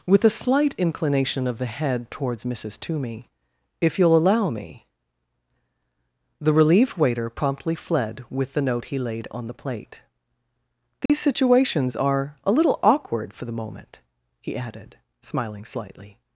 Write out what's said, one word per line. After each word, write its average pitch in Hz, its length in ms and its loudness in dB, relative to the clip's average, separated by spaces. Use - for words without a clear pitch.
With 196 180 4
a 214 60 6
slight 277 480 0
inclination 143 640 0
of 120 140 -4
the 123 80 -2
head 123 420 -4
towards 123 340 -6
Missus 120 320 -6
Toomey, 123 540 -6
"If 160 200 0
you'll 165 180 6
allow 190 320 4
me" 107 380 -10
The 151 120 2
relieved 160 440 6
waiter 120 320 0
promptly 143 460 -2
fled 123 520 -2
with 131 260 -4
the 147 100 0
note 123 220 0
he 139 120 -6
laid 113 320 -4
on 120 160 -8
the 113 160 -12
plate. - 400 -8
"These - 180 0
situations 247 760 2
are 139 480 -2
a - 80 2
little 302 300 2
awkward 113 500 2
for - 140 -10
the 117 140 -6
moment," 107 400 -12
he - 160 -6
added, 120 400 -10
smiling 107 440 -6
slightly. 101 520 -12